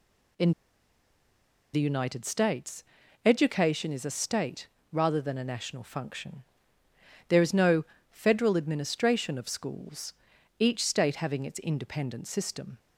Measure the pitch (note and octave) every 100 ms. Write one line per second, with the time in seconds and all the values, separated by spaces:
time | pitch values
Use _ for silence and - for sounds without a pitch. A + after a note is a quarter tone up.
0 | _ _ _ - F3 E3 _ _ _ _
1 | _ _ _ _ _ _ _ D3+ D3 C#3
2 | B2+ B2 - - A3 C3 - - _ _
3 | _ _ A3 A#3 D4 - E3 D3+ D#3+ C#3
4 | C#3 - - A3+ C#3 - - _ _ D3+
5 | D#3+ D3+ C#3 C3 B2+ B2 - C3+ - C3+
6 | C3 - - C3+ - _ _ _ _ _
7 | _ - _ E3+ E3+ G3 F3+ E3 - _
8 | _ - - G#3+ A#3 F3 D3+ D3+ C#3+ -
9 | A#3 A#3 - C3+ - - C3+ - - D3+
10 | - _ _ _ _ _ A3+ A#3 - -
11 | D3+ - D3+ C#3 C#3 - E3 D3 A#2+ D3+
12 | C3+ A#2 - - - - - B2 _